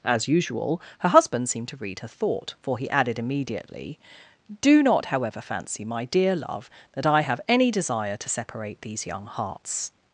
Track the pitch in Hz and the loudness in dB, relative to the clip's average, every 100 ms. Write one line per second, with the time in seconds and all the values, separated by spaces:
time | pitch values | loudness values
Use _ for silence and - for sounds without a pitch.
0 | 113 120 123 165 165 110 113 170 - - | 2 0 2 0 0 -4 -2 -4 -6 -2
1 | 180 320 - 120 123 120 120 135 101 90 | 6 6 6 -4 -2 -4 -8 -8 -10 -8
2 | 117 - 107 98 - - - 117 135 143 | -12 -4 -2 -2 -6 -10 -6 -4 0 0
3 | 123 117 117 143 131 107 - - 71 156 | 0 -2 -2 -2 -4 -6 -8 -12 -12 -14
4 | - - - _ _ 208 277 302 269 196 | -18 -20 -20 _ _ 0 6 8 8 4
5 | - 135 117 104 - 101 - - 107 117 | 2 -2 -2 -6 -6 -8 -6 -10 -6 -6
6 | 127 185 185 180 - 113 - - - - | 0 2 2 0 -4 -8 -10 -20 -12 0
7 | 151 151 151 123 - 247 254 214 - 117 | 4 4 4 -2 2 4 4 2 -2 -2
8 | 104 104 - - 113 117 107 - 110 110 | -2 -6 -6 -6 -6 -8 -10 -10 -10 -10
9 | - 92 104 - 101 - - - - _ | -8 -10 -8 -6 -6 -8 -8 -8 -8 _
10 | _ | _